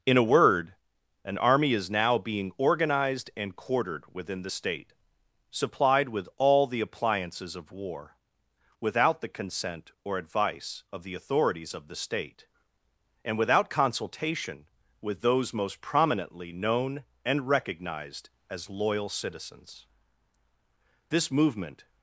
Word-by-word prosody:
In 130 Hz, -1 st, +6 dB
a 125 Hz, -, +8 dB
word, 90 Hz, -6 st, +6 dB, 0.5 s
an 100 Hz, 0 st, -6 dB
army 135 Hz, +1 st, +5 dB
is 100 Hz, -2 st, -3 dB
now 115 Hz, +3 st, +4 dB
being 105 Hz, -5 st, -4 dB
organized 140 Hz, -4 st, +2 dB
and 100 Hz, -3 st, -6 dB
quartered 130 Hz, +2 st, -3 dB
within 95 Hz, +1 st, -8 dB
the 95 Hz, -, -8 dB
State, 95 Hz, -, -4 dB, 0.6 s
supplied 135 Hz, 0 st, +3 dB
with 105 Hz, -6 st, -6 dB
all 140 Hz, +1 st, +6 dB
the 125 Hz, -2 st, -4 dB
appliances 95 Hz, -6 st, -3 dB
of 85 Hz, -2 st, -14 dB
war, 95 Hz, -2 st, -10 dB, 0.6 s
without -, -, +3 dB
the -, -, -5 dB
consent 85 Hz, -3 st, -6 dB
or 100 Hz, -1 st, -3 dB
advice 85 Hz, -3 st, -3 dB
of 95 Hz, -, -10 dB
the 95 Hz, -1 st, -9 dB
authorities 80 Hz, -2 st, -1 dB
of 75 Hz, -, -12 dB
the -, -, -11 dB
State, -, -, -5 dB, 0.8 s
and 110 Hz, -, -2 dB
without 115 Hz, -, +4 dB
consultation 135 Hz, -, -2 dB, 0.3 s
with 105 Hz, -2 st, -5 dB
those 125 Hz, 0 st, +2 dB
most 100 Hz, -3 st, -4 dB
prominently 85 Hz, +1 st, 0 dB
known 120 Hz, +9 st, -1 dB, 0.2 s
and 135 Hz, +1 st, 0 dB
recognized 85 Hz, -, -2 dB, 0.2 s
as 95 Hz, +1 st, -9 dB
loyal 105 Hz, +1 st, -2 dB
citizens. -, -, -8 dB, 1.2 s
This 165 Hz, +1 st, +3 dB
movement 130 Hz, -, 0 dB
105 Hz, 130 wpm, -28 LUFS, 90-130 Hz, 1.2 s, a